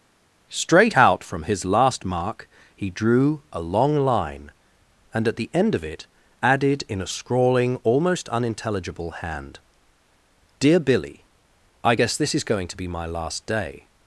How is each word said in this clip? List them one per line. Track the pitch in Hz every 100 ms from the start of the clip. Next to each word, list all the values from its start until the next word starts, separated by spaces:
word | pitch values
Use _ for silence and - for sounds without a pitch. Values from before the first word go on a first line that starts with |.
| _ _ _ _ _
Straight | - - 165 226 135
out | 113 92
from | - 90
his | 80 101 92
last | 104 131 - 92
mark | 90 90 - - _ _
he | _ 98
drew | 90 110 123 139 151 _
a | 85
long | 85 101 139 151
line, | 135 113 78 69 73 _ _ _ _ _ _
and | 117 110
at | -
the | 113
end | 160 214
of | 123
it | 80 80 - _ _ _
added | 120 135 139 139 -
in | 98
a | 90
scrawling, | - - 123 127 127 123 127
almost | 113 131 180 180 -
unintelligible, | 117 117 107 113 101 87 - 85 -
hand: | 87 76 69 71 _ _ _ _ _ _ _ _ _ _
"Dear | 139 175
Billy, | 135 117 71 - _ _ _ _ _ _
I | -
guess | 117 117 -
this | 147
is | 151
going | - 107 87
to | -
be | 92
my | 85 82
last | 85 82 - -
day." | 110 80 69 _ _